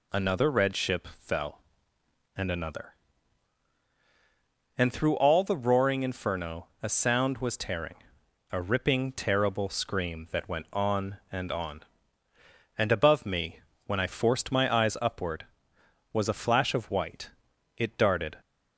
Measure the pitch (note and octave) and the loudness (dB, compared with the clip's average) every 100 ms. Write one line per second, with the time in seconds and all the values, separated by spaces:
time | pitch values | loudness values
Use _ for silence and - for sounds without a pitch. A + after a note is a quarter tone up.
0 | _ G2+ F#2+ F#2 D3 B2 G2 F#2+ - F2+ | _ -2 0 2 2 4 2 0 -2 -2
1 | - - - D#2+ D2 - _ _ _ _ | -4 -20 -4 -2 -2 -10 _ _ _ _
2 | _ _ _ - F#2+ F2 D#2+ D2 - _ | _ _ _ -6 -4 -2 -4 -8 -14 _
3 | _ _ _ _ _ _ _ _ _ _ | _ _ _ _ _ _ _ _ _ _
4 | _ _ _ _ _ _ _ - B2 - | _ _ _ _ _ _ _ 0 0 2
5 | D3+ D3 C#3 E3 F#3+ E3+ A#2+ B2 C3+ C3+ | 0 4 6 6 2 0 4 4 4 0
6 | C3 B2 G#2+ F#2 E2+ E2 - _ A2 - | -4 -2 -2 -2 -4 -8 -12 _ -6 -2
7 | B2 A#2+ C3+ A#2+ B2 - - E2+ D#2 - | 0 2 0 -2 -4 -6 -6 -6 -6 -12
8 | - _ _ _ _ F#2 F2+ B2 - C3 | -20 _ _ _ _ -6 0 0 2 0
9 | C3 - - G2+ G#2 F#2+ G2 - - G2 | -2 -4 0 2 2 0 -4 -4 -4 -2
10 | F2 D#2+ D#2+ E2+ - E2 - G2+ G2+ G2+ | -2 -6 -6 -6 -4 -8 -4 -2 0 0
11 | G2 G2+ _ F#2+ F#2 E2 D#2+ D2 - _ | -4 -10 _ -8 -4 -4 -6 -10 -20 _
12 | _ _ _ _ - - _ - G#2+ A2 | _ _ _ _ -20 -20 _ -4 0 6
13 | D3 D3+ G#2 F2+ D#2+ - _ _ - G2 | 6 4 0 -4 -4 -10 _ _ -4 -2
14 | F#2 - A#2 B2+ - C3 C3 A#2 A2 - | -2 0 0 2 0 0 2 2 2 0
15 | A#2 - E2+ D#2+ - _ _ _ _ _ | -4 -4 -6 -6 -12 _ _ _ _ _
16 | _ A2 G#2 G#2 - A#2+ C3+ B2+ - F#2+ | _ -2 0 -2 2 2 2 -4 -2 -4
17 | D#2+ - - _ _ _ _ - A2+ - | -4 -10 -18 _ _ _ _ -6 -6 2
18 | G#2 F2 D#2+ - _ _ _ | 2 2 -4 -10 _ _ _